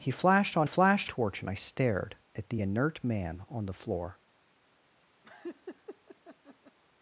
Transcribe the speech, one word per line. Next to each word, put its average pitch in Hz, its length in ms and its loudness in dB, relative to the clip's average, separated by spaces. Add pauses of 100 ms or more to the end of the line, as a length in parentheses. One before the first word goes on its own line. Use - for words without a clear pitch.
He 143 60 0
flashed 190 480 4
on 151 120 4
flashed 190 480 4
torch 107 340 -2
and 101 100 -6
I 98 40 -4
stared - 640 -2 (180)
at - 140 -10
the 113 120 -2
Inert 113 440 0
man 95 440 -2
on 110 180 -6
the 95 140 -8
floor. 90 380 -6 (2750)